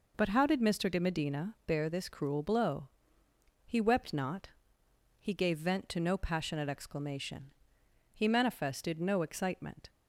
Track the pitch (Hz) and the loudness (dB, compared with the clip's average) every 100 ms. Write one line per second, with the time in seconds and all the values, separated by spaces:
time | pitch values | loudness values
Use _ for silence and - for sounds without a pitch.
0 | _ - 202 226 285 302 220 202 190 175 | _ -2 2 4 4 6 4 4 0 2
1 | 180 170 143 147 185 - - 156 156 175 | 0 0 -2 -2 -4 -8 -2 0 0 -2
2 | - - 143 147 151 226 208 143 139 _ | -6 -4 -2 -2 0 2 2 -2 -8 _
3 | _ _ _ _ _ _ - 233 214 247 | _ _ _ _ _ _ -4 0 4 2
4 | - 147 135 190 - _ _ _ _ _ | 2 -2 -2 -4 -12 _ _ _ _ _
5 | _ _ - 185 180 156 165 190 - 175 | _ _ -6 0 0 2 0 -2 -2 -2
6 | 170 190 - 165 - 156 143 139 - 147 | 0 0 0 -2 -2 -4 -4 -4 -8 -6
7 | 143 139 - - 135 _ _ _ _ _ | -6 -6 -8 -10 -14 _ _ _ _ _
8 | _ - 214 233 247 - 139 127 - 160 | _ 0 2 4 2 0 -4 -2 -6 -2
9 | 180 196 156 - 185 - - - - _ | 0 0 0 -2 -4 -4 -10 -12 -20 _